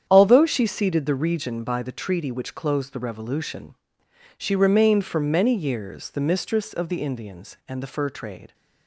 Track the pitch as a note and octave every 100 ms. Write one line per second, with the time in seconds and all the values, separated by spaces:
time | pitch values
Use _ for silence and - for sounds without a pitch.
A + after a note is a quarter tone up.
0 | _ F#3+ G3 B3+ D#4+ - A#3 - G3 E3
1 | C#3+ C3+ E3 E3+ C3 A#2 A2+ B2 A#2+ -
2 | - F3+ D3 A#2+ - - D#3 C#3+ C3 B2+
3 | A#2+ G#2+ A2+ D3 D#3 F#2+ - - _ _
4 | _ _ - _ - G3 G3 G3+ A3 G#3
5 | - E3 D3 D#3+ A3+ A3+ D3 A#2+ G2 D2+
6 | - C#3+ D3 F#3 - A3 - - E3 E3+
7 | C#3+ A#2+ G#2+ F2+ - - - C3 C3 -
8 | C#3+ - A2 F#2+ - _ _ _